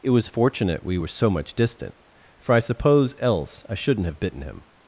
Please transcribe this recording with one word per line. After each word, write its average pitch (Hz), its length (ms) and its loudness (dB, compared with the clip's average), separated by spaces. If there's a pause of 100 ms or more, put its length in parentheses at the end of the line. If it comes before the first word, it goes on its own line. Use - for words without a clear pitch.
It 139 80 -2
was 120 180 4
fortunate 117 580 0
we 90 160 -2
were 82 100 -2
so 110 240 0
much 80 240 -4
distant, - 400 -2 (420)
for - 160 -2
I 117 60 6
suppose 139 600 2
else 101 500 -2
I 98 60 -4
shouldn't 104 320 -2
have 80 160 -6
bitten 69 220 -6
him. 65 220 -14 (240)